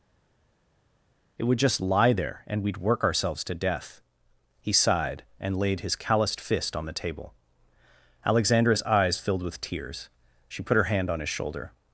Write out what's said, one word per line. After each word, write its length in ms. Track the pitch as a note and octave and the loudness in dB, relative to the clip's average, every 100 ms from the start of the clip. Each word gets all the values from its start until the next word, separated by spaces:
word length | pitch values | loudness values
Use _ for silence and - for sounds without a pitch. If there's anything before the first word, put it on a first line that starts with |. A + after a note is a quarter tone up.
| _ _ _ _ _ _ _ _ _ _ _ _ _ - | _ _ _ _ _ _ _ _ _ _ _ _ _ -4
It 40 | |
would 160 | A#2+ A#2+ | 0 2
just 220 | C3 - | 2 2
lie 320 | F#2 F#2+ A#2+ | 2 4 4
there 300 | G#2+ D2 - - | 4 -2 -8 -6
and 160 | G#2 | -2
we'd 160 | G2+ F#2+ | -2 -2
work 240 | F#2+ A#2 | -2 0
ourselves 400 | F#2+ D#2+ F#2 D#2 | 0 0 -4 -4
to 100 | - | -8
death." 460 | E2+ F#2 D#2+ - - _ _ _ _ _ _ | -2 -2 -2 -8 -20 _ _ _ _ _ _
He 140 | - | -2
sighed, 500 | G2+ - F2 C#2+ C#2+ - - | 0 2 2 0 -6 -14 -8
and 180 | G2 F#2+ | -4 0
laid 220 | G2+ G2 | 0 0
his 160 | F#2+ | -4
calloused 460 | - - A2 G#2 - | -8 0 2 2 -4
fist 360 | - G2+ - | -2 -2 -2
on 120 | D#2+ D#2 | -6 -6
the 60 | |
table. 420 | D#2 F2 D2+ - _ _ _ _ _ _ _ _ _ | -6 -6 -8 -14 _ _ _ _ _ _ _ _ _
Alexandra's 560 | - A2+ G#2+ A#2 A#2 G#2+ | 2 2 4 4 6 2
eyes 360 | - G#2+ F#2 F2 | 4 4 4 0
filled 240 | - F#2+ | -2 -2
with 180 | F2 - | -2 -8
tears. 480 | - D#2+ C2 - - _ _ _ _ | -8 -6 -6 -12 -16 _ _ _ _
She 140 | - | -12
put 140 | G2 A2 | 2 2
her 80 | |
hand 260 | F2+ G2+ F#2 | 4 0 0
on 100 | E2 | -2
his 80 | D2+ | -4
shoulder. 460 | - D2+ D2 - _ _ | -4 -6 -6 -10 _ _